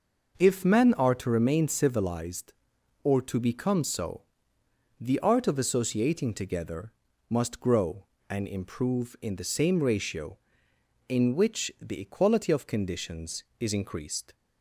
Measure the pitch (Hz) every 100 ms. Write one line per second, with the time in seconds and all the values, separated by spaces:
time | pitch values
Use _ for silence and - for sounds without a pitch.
0 | _ _ _ _ 190 185 180 233 247 226
1 | 127 123 127 113 120 156 151 - 143 117
2 | 92 85 85 92 - _ _ _ _ _
3 | 147 135 123 123 120 113 196 196 139 -
4 | 85 90 _ _ _ _ _ _ _ _
5 | 117 135 202 247 254 143 123 127 113 107
6 | 123 170 131 - 95 90 82 82 107 _
7 | _ _ _ 113 - - 127 120 85 101
8 | _ _ _ 101 101 98 92 - 127 127
9 | 120 - 110 95 - - 160 185 135 104
10 | - 82 76 - _ _ _ _ _ _
11 | _ 127 123 139 220 - - - 110 101
12 | - - 196 226 - 147 - 110 92 82
13 | - 82 82 - _ _ 113 101 95 87
14 | 76 - - _ _ _